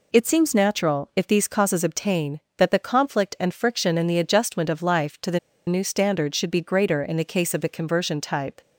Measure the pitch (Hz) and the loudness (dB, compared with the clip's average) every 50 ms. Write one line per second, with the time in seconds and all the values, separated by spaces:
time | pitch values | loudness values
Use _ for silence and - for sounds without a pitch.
0 | _ _ - 240 233 - 320 330 320 294 - 208 196 208 - - 185 160 147 139 | _ _ 4 4 4 6 2 4 4 4 4 2 2 2 0 0 0 0 0 0
1 | 143 _ _ 190 180 - 214 208 202 - - 220 202 190 196 170 175 165 - - | -4 _ _ -4 2 2 2 2 2 0 0 0 0 2 2 0 0 -2 -2 -2
2 | - 208 190 170 151 143 143 151 _ _ _ - 185 175 - 185 - - - 254 | -4 -2 -2 0 -2 -4 -6 -10 _ _ _ 2 2 4 4 0 0 0 0 0
3 | 277 269 - 220 196 - - _ 185 180 - - - 240 233 - - 185 165 165 | 0 2 0 -2 -2 -2 -4 _ -4 -4 -2 0 -2 -2 -2 0 -2 0 0 0
4 | 170 170 170 170 170 - 208 208 240 - - - 165 160 160 156 170 175 175 165 | 0 0 0 0 0 2 2 2 2 0 -4 -4 -2 -2 -4 -2 0 0 0 0
5 | 147 151 - _ - 185 170 175 _ _ _ _ _ 175 175 185 190 - - - | 0 -2 -8 _ -6 -4 -4 -4 _ _ _ _ _ -4 -2 -2 -2 -4 -2 0
6 | 196 202 196 170 151 147 - - - 170 - 175 165 - 185 190 202 190 165 143 | 0 0 0 0 -2 -2 -2 -4 -4 -2 -2 -2 -2 0 0 0 2 2 0 -2
7 | 139 - 160 160 160 - - 180 175 - - 160 160 160 - - 165 156 170 170 | -2 -2 -2 -4 -4 -2 -2 -2 -2 0 -2 -4 -4 -4 -6 -6 -4 -2 -2 -2
8 | 175 - 160 147 - - 170 147 139 131 - - _ _ _ | -2 -2 -4 -4 -4 -4 -4 -4 -4 -6 -10 -14 _ _ _